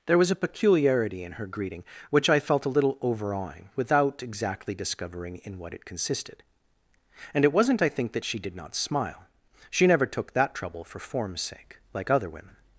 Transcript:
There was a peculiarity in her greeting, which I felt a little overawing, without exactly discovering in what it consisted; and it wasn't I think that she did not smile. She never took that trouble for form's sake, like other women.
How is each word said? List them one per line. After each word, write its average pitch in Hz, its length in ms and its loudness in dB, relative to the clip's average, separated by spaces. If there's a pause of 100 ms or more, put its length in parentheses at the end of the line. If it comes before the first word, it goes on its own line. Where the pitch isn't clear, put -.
There 170 100 6
was 180 140 4
a 185 40 2
peculiarity 135 880 2
in 87 100 -12
her 110 120 -8
greeting, 95 380 -8 (260)
which 143 200 4
I 151 100 6
felt 143 260 0
a 143 40 0
little 135 320 2
overawing, 98 760 -4
without 139 480 2
exactly 104 500 -6
discovering 90 680 -8
in 95 160 -12
what 85 140 -10
it - 120 -16
consisted; - 580 -8 (920)
and 143 120 6
it 147 80 6
wasn't 240 280 4
I 160 80 4
think 120 240 -2
that 117 120 -4
she - 140 -6
did 92 160 -10
not 85 200 -14
smile. - 500 -4 (440)
She - 180 4
never 156 180 6
took - 280 -8
that 131 220 0
trouble 85 300 -8
for - 160 -14
form's 101 420 -6
sake, - 360 -12 (160)
like 95 160 -6
other 113 200 2
women. 80 260 -18 (240)